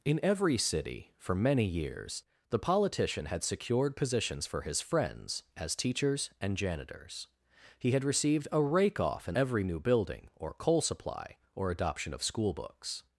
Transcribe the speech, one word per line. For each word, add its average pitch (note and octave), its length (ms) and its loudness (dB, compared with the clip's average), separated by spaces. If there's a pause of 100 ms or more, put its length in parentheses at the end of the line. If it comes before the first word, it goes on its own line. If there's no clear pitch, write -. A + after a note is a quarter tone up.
In D3+ 200 2
every F#3+ 340 4
city - 580 -2
for - 200 -2
many A#2+ 300 4
years D2 580 -4 (260)
the A2+ 100 0
politician E3+ 680 0
had E2+ 160 -4
secured C3 520 0
positions A#2 520 -2
for D2 160 -4
his - 180 -2
friends B1+ 640 -2 (120)
as D#2 180 -4
teachers C#3 580 -2 (100)
and G2 160 0
janitors; E2+ 680 -6 (500)
he B2 140 2
had C3+ 120 2
received D3 480 2
a D#3 120 4
rake F#3 360 4
off D#2+ 300 0
in E2+ 60 -4
every B2 280 2
new F2 160 0
building G2 580 2
or D#2 180 -8
coal D#3+ 260 2
supply - 560 -6 (180)
or F#2+ 140 -2
adoption E2 460 -2
of - 80 -8
school G#2 320 0
books. - 480 -10 (160)